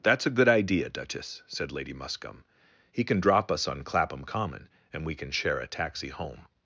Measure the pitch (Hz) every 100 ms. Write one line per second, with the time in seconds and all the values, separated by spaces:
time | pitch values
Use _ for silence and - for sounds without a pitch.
0 | 107 127 151 123 120 113 95 92 71 -
1 | 64 - - - - - 76 73 69 65
2 | 67 - - - _ _ _ _ _ -
3 | 120 104 95 98 101 80 - 69 - 87
4 | 80 67 67 110 98 57 - _ _ 80
5 | 80 76 69 71 82 69 60 - 80 -
6 | 69 - 78 57 - _